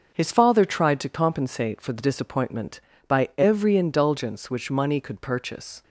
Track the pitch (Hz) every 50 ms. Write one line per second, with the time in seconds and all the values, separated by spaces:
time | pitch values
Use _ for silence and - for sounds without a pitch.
0 | _ _ _ - 160 - - 240 233 240 233 220 196 - - - 170 151 143 139
1 | - 131 - - 160 165 160 - 131 123 - - 120 110 104 - - - 120 110
2 | 113 139 131 - 127 - - 139 127 - - 113 104 - - - _ _ _ _
3 | _ _ 139 135 131 - _ - - 208 214 208 208 214 202 190 180 160 139 151
4 | 147 151 147 143 131 113 107 - - - 127 120 - - 135 135 139 143 147 143
5 | - - 110 - - - 123 123 - - - - - - - - _ _